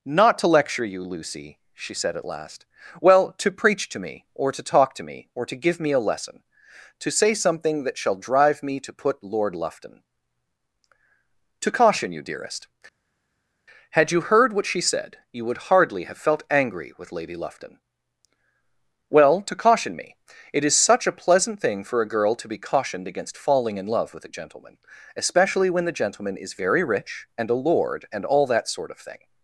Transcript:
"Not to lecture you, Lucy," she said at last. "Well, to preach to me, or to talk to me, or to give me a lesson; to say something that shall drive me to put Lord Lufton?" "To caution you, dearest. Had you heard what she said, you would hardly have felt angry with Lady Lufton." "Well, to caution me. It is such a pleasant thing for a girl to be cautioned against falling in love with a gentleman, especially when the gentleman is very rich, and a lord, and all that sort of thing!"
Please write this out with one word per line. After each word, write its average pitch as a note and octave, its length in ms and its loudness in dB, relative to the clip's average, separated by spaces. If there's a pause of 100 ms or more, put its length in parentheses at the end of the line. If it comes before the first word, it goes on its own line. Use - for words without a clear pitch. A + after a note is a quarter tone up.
"Not G3 340 4
to G3+ 80 2
lecture D3 380 4
you, F#2 180 -6
Lucy," D#2+ 560 -10 (140)
she - 200 -14
said F2 240 -4
at - 80 -8
last. D2+ 400 -12 (360)
"Well, F#3 320 6
to - 180 -2
preach - 380 0
to - 100 -10
me, D#2+ 340 -12
or C3+ 180 -2
to D#3+ 120 -12
talk C#3+ 320 4
to - 80 -12
me, C#2+ 320 -14
or B2 100 -4
to C3+ 100 -10
give E3+ 240 0
me D3+ 120 -2
a C3+ 80 2
lesson; - 440 -4 (540)
to - 140 -6
say G#3+ 240 2
something D#3+ 480 0
that B2 160 -4
shall G2 240 -2
drive D3 400 2
me C#3 160 -6
to - 120 -12
put - 320 -4
Lord G2+ 300 -2
Lufton?" D2+ 480 -8 (1600)
"To - 120 -2
caution G3+ 400 4
you, D#2 120 -8
dearest. - 440 -10 (1200)
Had D#3 200 2
you E3+ 120 0
heard A3 320 4
what G3 120 -2
she - 140 -4
said, - 380 -4 (140)
you A#2 120 -10
would A#2+ 240 -6
hardly C3+ 360 2
have - 140 -14
felt D#3 320 0
angry F2+ 460 -2
with - 160 -16
Lady E2+ 240 -8
Lufton." - 440 -12 (1300)
"Well, D3+ 320 6
to G3 140 -10
caution G#3 400 2
me. - 200 -16 (380)
It C#3+ 100 0
is D3 140 2
such - 280 4
a F3 120 -2
pleasant F#3+ 420 2
thing G2+ 240 -2
for A#2+ 160 -2
a G#2+ 80 -2
girl G#2+ 280 0
to - 120 -16
be G#2+ 100 -8
cautioned G2 480 -4
against F2+ 300 -10
falling B2 400 0
in G2 100 -8
love G2+ 280 -2
with D#2+ 100 -16
a D#2 120 -18
gentleman, D2+ 420 -18 (360)
especially F#3+ 560 2
when F3 140 0
the E3+ 160 -4
gentleman G2+ 380 -4
is - 160 -14
very G#2+ 300 0
rich, - 520 -4
and A2+ 140 -4
a B2 120 0
lord, E2+ 520 0
and G2+ 100 -6
all C#3+ 220 2
that A#2 200 0
sort D#2+ 240 -10
of - 80 -16
thing!" - 280 -20 (180)